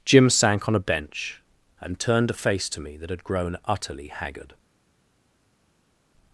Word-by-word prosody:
Jim 130 Hz, -2 st, +9 dB
sank 105 Hz, -4 st, +4 dB
on 110 Hz, -, +2 dB
a -, -, +4 dB
bench 75 Hz, -5 st, -4 dB, 0.4 s
and 90 Hz, +2 st, -10 dB
turned 115 Hz, -1 st, +2 dB
a -, -, -7 dB
face 95 Hz, -3 st, -1 dB
to -, -, -6 dB
me 75 Hz, 0 st, -14 dB
that 80 Hz, +2 st, -13 dB
had 90 Hz, -2 st, -8 dB
grown 90 Hz, -2 st, -3 dB
utterly 70 Hz, +1 st, -5 dB
haggard. -, -, -11 dB
95 Hz, 150 wpm, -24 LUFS, 80-115 Hz, 0.4 s, Jim